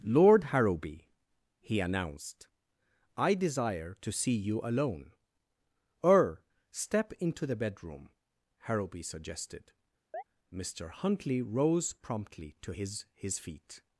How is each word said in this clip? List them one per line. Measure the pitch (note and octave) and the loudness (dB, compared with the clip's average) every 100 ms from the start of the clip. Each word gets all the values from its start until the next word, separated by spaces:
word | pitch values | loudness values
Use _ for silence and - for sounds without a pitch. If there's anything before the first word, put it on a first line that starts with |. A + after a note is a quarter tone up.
"Lord | A2 B2+ F#3+ G#3+ | 4 8 10 8
Harrowby," | C#3+ C3+ A2 E2+ D#2 D#2 _ _ _ _ _ _ | 6 2 4 2 -4 -12 _ _ _ _ _ _
he | - G#2+ | -2 0
announced, | F2+ F#2+ E2+ D2 - - - _ _ _ _ _ _ | 0 0 -2 -8 -14 -16 -20 _ _ _ _ _ _
"I | - D3 | -2 0
desire | G3 F3+ C3+ A#2 F2+ E2 F#2+ | 2 0 0 -2 -2 -6 -8
to | - | -6
see | - - | -2 0
you | A#2 G2+ A2 | 2 0 -2
alone." | A#2 A#2+ D3 D#2 C2+ _ _ _ _ _ _ _ _ _ | 0 0 0 -4 -12 _ _ _ _ _ _ _ _ _
"Er | E3+ G3 A2+ D#2+ _ _ _ | 6 6 6 -2 _ _ _
step | - - G#3 G#3+ | -12 -2 -2 -2
into | - E3+ - | -2 -2 -2
the | C#3+ | -4
bedroom," | A2+ A2 F#2+ E2+ C#2+ D2 _ _ _ _ _ | -2 -2 -4 -12 -14 -16 _ _ _ _ _
Harrowby | - A2 F#2+ F2+ | -2 -2 -2 -8
suggested. | E2 E2 D#2+ - - D2+ _ _ _ _ _ - - _ _ | -10 -10 -10 -10 -10 -14 _ _ _ _ _ -14 -14 _ _
Mister | F2+ F2+ - E2 | -10 -10 -10 -12
Huntley | - F#3+ G3+ C#3+ B2+ | -4 -2 -2 0 -2
rose | A2+ A2+ D3+ E3+ E3 | 0 0 2 2 -2
promptly | - - A2+ G2+ - D#2 _ | -8 -6 -6 -6 -12 -16 _
to | - | -12
his | F#2+ G2+ G#2+ - | -6 -6 -8 -14
his | _ G2+ - | _ -8 -8
feet. | - D2+ _ - _ | -10 -14 _ -20 _